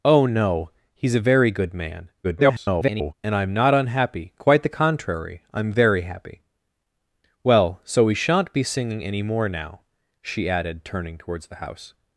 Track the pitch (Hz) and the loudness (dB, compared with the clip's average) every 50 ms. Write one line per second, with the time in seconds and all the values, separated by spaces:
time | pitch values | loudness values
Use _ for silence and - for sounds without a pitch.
0 | _ 139 156 147 135 123 113 110 110 98 87 82 85 - _ _ _ _ _ _ | _ 6 6 6 4 4 2 2 2 2 0 -2 -4 -8 _ _ _ _ _ _
1 | - 127 120 120 104 123 131 135 127 113 101 104 95 85 90 87 82 80 85 85 | -2 0 0 2 4 4 4 4 4 2 2 0 -4 -4 -4 -8 -8 -8 -10 -12
2 | 87 - _ _ - 92 82 - 139 139 117 - - 101 92 85 - 135 104 107 | -16 -18 _ _ -6 -4 0 4 2 2 2 2 -2 -2 -2 0 0 -2 -2 -2
3 | 73 76 - _ - 107 107 101 98 95 95 107 123 139 139 139 135 120 117 135 | -6 -6 -8 _ -4 -2 -2 -2 -2 -2 0 2 2 4 4 2 0 -2 -2 -2
4 | 127 - - 85 82 - _ _ - 143 143 151 - - - - 156 160 160 147 | -2 -2 -4 -10 -12 -12 _ _ 2 4 4 4 2 -2 -2 0 0 0 0 -2
5 | - - 85 82 82 85 85 85 _ _ - 107 107 110 104 120 120 110 101 90 | -4 -6 -6 -6 -8 -10 -14 -16 _ _ -6 -6 -4 -2 2 4 4 4 4 2
6 | 85 87 90 92 _ - - _ _ _ _ _ _ _ _ _ _ _ _ _ | -2 -6 -10 -12 _ -18 -20 _ _ _ _ _ _ _ _ _ _ _ _ _
7 | _ _ _ _ _ _ _ _ _ 127 120 110 92 85 90 - _ - - 123 | _ _ _ _ _ _ _ _ _ 4 6 6 4 2 -2 -8 _ -2 2 2
8 | 113 110 107 - - - 170 190 180 - _ 143 131 - - 135 123 117 107 110 | 4 4 2 0 0 0 0 0 0 -2 _ -4 -4 -2 -4 -6 -6 -6 -8 -8
9 | 80 95 101 101 101 107 110 113 110 101 90 80 78 78 90 - _ _ _ _ | -8 -6 -6 -6 -4 -4 -2 -2 -2 -4 -4 -6 -10 -10 -14 -18 _ _ _ _
10 | _ _ _ _ _ - - 113 95 90 92 87 85 85 82 80 _ - - 92 | _ _ _ _ _ -10 -6 -4 -2 -2 -2 -2 -2 -6 -8 -10 _ -10 -8 -8
11 | 87 82 82 80 - - 85 85 - _ - - - - - - - - _ _ | -8 -8 -12 -14 -10 -10 -10 -10 -10 _ -16 -14 -12 -14 -14 -16 -20 -20 _ _
12 | _ _ _ | _ _ _